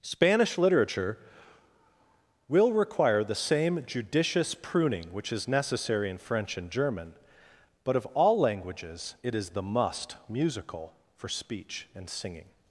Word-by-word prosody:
Spanish 205 +6 +4
literature 180 +1 +3 1.3
will 205 - +6
require 210 - +3
the 110 0 -4
same 160 +3 +1
judicious 160 - 0
pruning 150 - 0
which 105 +3 -7
is 110 -2 -4
necessary 125 -6 0
in 95 - -8
French 105 0 -4
and 90 -2 -8
German, 100 - -2 0.7
but 130 0 0
of 130 - +1
all 220 +1 +5
languages, 90 -5 -3
it 125 -1 -3
is 105 -5 -4
the 100 - -4
must 110 +5 -2
musical 110 - -4 0.2
for - - -11
speech, - - -7
and 95 -2 -14
singing. 85 -4 -8
120 Hz, 130 wpm, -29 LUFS, 95-165 Hz, 1.3 s, will